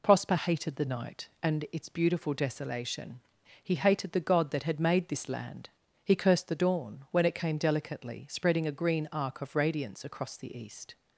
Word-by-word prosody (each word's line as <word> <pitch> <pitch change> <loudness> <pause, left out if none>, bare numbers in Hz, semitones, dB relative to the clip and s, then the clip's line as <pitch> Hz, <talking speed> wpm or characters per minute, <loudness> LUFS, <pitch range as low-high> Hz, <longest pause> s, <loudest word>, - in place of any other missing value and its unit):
Prosper 195 -2 +7
hated 165 -4 0
the 150 - 0
night 125 -3 -6 0.2
and 155 -2 +1
its 165 - -7
beautiful 170 -2 +1
desolation, 120 -3 -4 0.5
he 185 - +1
hated 195 -1 +3
the 185 - +2
God 165 -4 +3
that 145 -1 -1
had 160 0 -2
made 175 +2 +3
this - - -4
land. - - -8 0.3
He 195 - +6
cursed 185 -1 +4
the 165 - -2
dawn 155 - -1
when 175 -1 +4
it - - +2
came 160 -3 -2
delicately, 150 -6 -2
spreading 165 -3 +2
a 150 - -1
green 160 0 0
arc 140 -3 -4
of 140 +2 -9
radiance 145 -9 0
across - - -8
the - - -12
east. - - -12
160 Hz, 185 wpm, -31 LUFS, 145-175 Hz, 0.5 s, Prosper